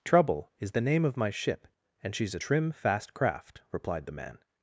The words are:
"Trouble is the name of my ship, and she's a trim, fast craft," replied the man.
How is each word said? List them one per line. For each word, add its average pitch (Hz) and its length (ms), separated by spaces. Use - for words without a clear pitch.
"Trouble 139 540
is 101 140
the 120 100
name 151 240
of 135 100
my 110 140
ship, - 380
and 101 100
she's 98 180
a 85 80
trim, 156 360
fast - 420
craft," - 560
replied 82 380
the 73 100
man. 62 220